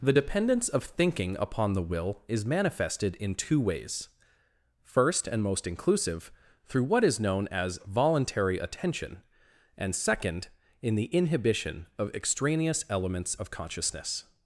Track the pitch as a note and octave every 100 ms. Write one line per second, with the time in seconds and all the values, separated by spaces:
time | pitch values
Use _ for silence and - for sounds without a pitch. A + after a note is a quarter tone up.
0 | C3 C#3 C#3 G3+ A#3 B3 - C3+ - -
1 | F3 E3 F#2 F#2+ G2+ - G#2+ F#2+ E2+ E2+
2 | F2+ - - A2 G#2+ E3+ G3 - E2+ -
3 | G2+ F2 G2+ F#2 - D3+ G#2+ D2+ A1 -
4 | - _ _ _ _ _ _ _ _ -
5 | C3+ F3+ - A2+ G2+ F#2+ F2 F2 - E3
6 | - E2 - - _ _ _ C3 B2+ A#3
7 | A3 G#2+ G#2+ F#2+ G2+ F#2+ F#2 F2 G2 G2+
8 | D3 D#3 B2+ - F#2+ F#2 F2+ - F3+ -
9 | - - _ _ _ _ _ - G2 F2
10 | - - F#2+ E2+ - _ _ _ A#2+ G#2+
11 | A2+ F3 F3 D3+ A2 G#2+ D#2+ D2+ E2 -
12 | G#2 G#2 - - C#3+ D#3+ D#3+ D#3 - G2+
13 | F#2 F#2 F2 - F#2 - E2+ - - D2
14 | - - - _